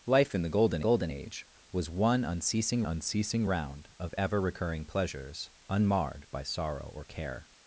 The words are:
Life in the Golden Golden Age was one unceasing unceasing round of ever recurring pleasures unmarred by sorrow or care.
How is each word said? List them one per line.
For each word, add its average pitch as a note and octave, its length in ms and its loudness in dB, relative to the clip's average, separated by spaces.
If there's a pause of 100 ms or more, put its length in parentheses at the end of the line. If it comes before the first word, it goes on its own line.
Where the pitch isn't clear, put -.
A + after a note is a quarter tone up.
Life C3+ 260 6
in F#2+ 80 2
the E2 80 0
Golden F#2 320 4
Golden F#2+ 300 4
Age - 380 -10 (260)
was E2+ 160 0
one A2+ 340 2
unceasing A2 640 0
unceasing G#2 640 0
round D2 440 -2 (100)
of F2 160 -4
ever G2 240 0
recurring E2+ 460 -2
pleasures D2 640 -4 (180)
unmarred G2 640 0
by C#2 120 -6
sorrow D2+ 520 -4
or D2+ 100 -10
care. C2+ 440 -8 (180)